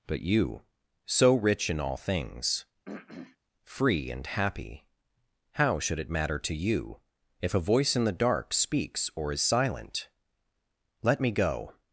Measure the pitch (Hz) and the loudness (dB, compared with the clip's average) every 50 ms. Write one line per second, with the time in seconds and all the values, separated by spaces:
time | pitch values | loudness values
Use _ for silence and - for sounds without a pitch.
0 | _ - 80 60 55 85 104 110 85 62 57 - - _ _ _ _ _ _ _ | _ -6 -6 -4 0 2 2 2 2 2 -2 -10 -14 _ _ _ _ _ _ _
1 | _ - - - 131 127 131 123 101 104 104 - - - 82 76 71 67 65 - | _ -4 4 6 8 8 6 6 4 2 2 2 0 -2 -2 -2 -2 -4 -4 -6
2 | - - 98 85 65 57 - 60 60 - - - - _ _ _ _ - 104 101 | -4 -2 -2 -2 -2 -6 -10 -6 -4 -4 -4 -4 -8 _ _ _ _ -14 -14 -14
3 | - - - - - - _ _ _ _ _ _ _ - - - 131 135 98 76 | -14 -16 -16 -16 -16 -18 _ _ _ _ _ _ _ -20 -2 0 2 2 2 2
4 | 67 62 60 65 67 - - 101 98 101 - - 58 53 65 - _ _ _ _ | -2 -4 -8 -8 -8 -6 -4 -2 -2 -2 -4 -6 -10 -10 -14 -16 _ _ _ _
5 | _ _ _ _ _ _ _ _ _ _ _ - 147 135 92 76 - - 85 73 | _ _ _ _ _ _ _ _ _ _ _ 0 0 2 2 0 -2 -2 -2 -4
6 | 78 - 82 80 76 73 76 73 - - 85 76 87 107 110 78 53 55 55 - | -2 -2 -2 -2 0 -2 -2 -4 -4 -4 -4 -2 -2 0 0 -2 -2 -6 -14 -16
7 | _ _ _ _ _ _ _ _ - 87 - 98 80 101 110 131 143 - - 127 | _ _ _ _ _ _ _ _ -4 0 0 0 2 4 4 4 4 2 2 2
8 | 117 110 90 - 117 123 113 67 - _ - - - - 151 139 78 - - - | 2 2 2 2 2 2 2 0 -2 _ -2 -2 0 0 0 -2 -2 -2 -6 -8
9 | - - _ 80 76 73 73 73 - - 117 120 135 127 82 113 107 - - - | -8 -6 _ -4 -4 -2 -2 0 0 2 2 2 2 0 -2 -6 -10 -10 -10 -10
10 | - _ _ _ _ _ _ _ _ _ _ _ _ _ _ _ _ _ _ _ | -10 _ _ _ _ _ _ _ _ _ _ _ _ _ _ _ _ _ _ _
11 | - 113 139 - 135 123 101 107 98 82 67 58 52 - - _ _ _ | 0 0 2 2 0 0 2 2 2 2 0 -2 -8 -12 -16 _ _ _